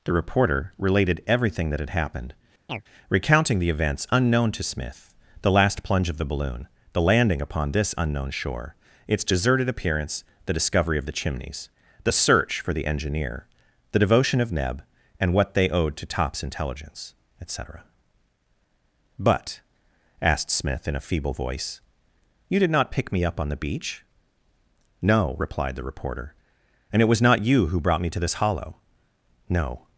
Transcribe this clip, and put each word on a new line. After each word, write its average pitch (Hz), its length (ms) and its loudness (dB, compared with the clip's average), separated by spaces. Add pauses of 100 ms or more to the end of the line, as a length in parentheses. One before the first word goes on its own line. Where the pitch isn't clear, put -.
The 92 100 -2
reporter 85 640 0
related 95 480 2
everything 107 420 0
that 73 100 -2
had 71 120 -6
happened. 71 420 -4 (760)
Recounting 131 500 4
the 85 120 2
events 76 420 -2
unknown 120 400 2
to - 100 -8
Smith; - 500 -10 (280)
the 98 100 2
last 98 320 4
plunge 92 260 0
of 78 100 -6
the 78 60 -2
balloon, 69 440 -6 (240)
the 90 80 0
landing 95 400 4
upon 73 320 -4
this 101 240 0
unknown 71 340 -2
shore, 62 460 -8 (320)
its 107 160 0
deserted 123 440 2
appearance, 78 540 -4 (220)
the 92 80 -2
discovery 80 440 0
of 71 100 -2
the 73 60 -8
Chimneys, 67 560 -8 (360)
the 95 80 2
search - 480 2
for - 120 -6
the 73 140 -4
engineer, 73 600 -4 (440)
the 107 80 2
devotion 117 400 4
of 117 140 0
Neb, 65 300 -2 (360)
and 90 140 2
what 98 220 2
they 95 140 4
owed 80 280 0
to - 100 -10
Top's - 380 -4
intelligence, 69 680 -10 (280)
et 85 100 -14
cetera. - 320 -12 (1400)
"But," - 400 0 (640)
asked 78 280 2
Smith, - 360 -4
in 76 80 -2
a 67 120 -8
feeble 71 260 -2
voice, - 480 -6 (680)
"you 196 140 0
did 175 100 2
not 143 220 2
pick - 200 -4
me 87 140 0
up 80 160 -2
on 73 80 -2
the 73 80 -4
beach?" - 480 -8 (960)
"No," 90 380 2
replied 69 400 -4
the 64 80 -8
reporter. 65 500 -10 (600)
"And 107 80 6
it 110 60 6
was 110 120 4
not 120 240 4
you 120 220 4
who 85 140 0
brought 80 200 2
me 87 80 -2
to 82 120 -4
this 85 140 -2
hollow?" - 440 -4 (720)
"No." 71 360 -2 (120)